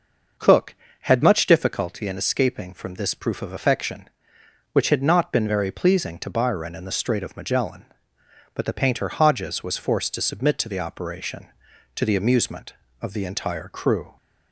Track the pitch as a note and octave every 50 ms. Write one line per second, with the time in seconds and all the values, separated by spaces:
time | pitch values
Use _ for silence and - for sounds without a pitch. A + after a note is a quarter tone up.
0 | _ _ _ _ _ _ _ _ - - D#3 D#3 - - - _ _ _ _ _
1 | - - C3+ B2 C3 E3+ G#3+ - - - E3+ - - - - - F#2 F2 - -
2 | G#2 G2 F#2+ F#2+ - - - - C3+ B2+ - - F#2 F#2 F#2 - - F#2+ F#2 -
3 | G#2 - - _ - A2+ G#2 - A2 F2+ F2+ - - D3 C3+ - - - - -
4 | F#2 - _ _ _ _ _ - - _ _ _ _ _ _ C#3 - - D3+ C3
5 | C3+ D3 E3+ F3+ - - - A#2+ G#2+ G#2 G#2+ G#2 G2+ G2 - - - F3+ G3 F3+
6 | - F2 E2+ E2+ - - F2+ A2+ B2 B2+ G#2 E2+ D#2+ E2 F2 E2+ F2+ F#2+ - -
7 | - - A2+ G#2 F2+ E2+ - - E2+ - A#2+ B2+ A2 E2 F2 F#2 - _ _ _
8 | _ _ _ _ _ _ _ - _ _ _ - A#2 - - - C3+ C3 B2 -
9 | G2+ F2+ - - D#3 D3+ C#3 G#2+ F#2+ E2 - - - F#2 - - - - A#2 G2
10 | - - - - - - G#2 G2+ B2 D3 D3 - - G#2+ G2+ F#2+ E2+ E2 _ -
11 | F2+ E2+ E2+ F2 - - - G2 G2+ - _ _ _ _ - - _ _ _ -
12 | B2+ A2 G#2 F#2+ F#2+ A#2+ B2+ A#2+ - - B2+ - - - - _ _ _ _ _
13 | - G2+ G2 A2 G2 F2+ G2 - - F#2+ F2 E2 E2+ F#2 - - - C#3 A2+ F2+
14 | - - - _ _ _ _ _ _ _